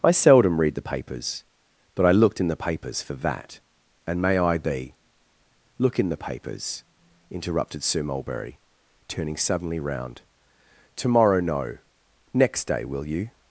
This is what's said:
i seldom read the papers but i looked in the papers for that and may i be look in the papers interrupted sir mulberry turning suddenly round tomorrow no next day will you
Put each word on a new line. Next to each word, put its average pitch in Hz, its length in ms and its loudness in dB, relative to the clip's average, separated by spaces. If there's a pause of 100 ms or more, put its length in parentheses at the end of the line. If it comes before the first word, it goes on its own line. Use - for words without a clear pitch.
i 160 80 6
seldom 117 480 8
read 78 160 2
the - 60 -6
papers - 600 -8 (520)
but 92 100 4
i 90 60 8
looked 104 280 4
in 92 80 2
the 82 80 0
papers 76 460 -6
for - 140 -10
that - 440 -6 (480)
and 87 140 -4
may 95 160 0
i 85 200 0
be 69 380 -6 (800)
look 123 220 0
in 98 100 0
the 78 80 -2
papers - 680 -10 (460)
interrupted 82 540 -4
sir 80 200 0
mulberry 64 560 -8 (480)
turning 78 280 -6
suddenly 85 440 -4
round 64 420 -8 (720)
tomorrow 113 440 4
no 71 380 -4 (560)
next - 320 2
day 58 200 -4
will 69 200 -6
you 85 260 -6 (180)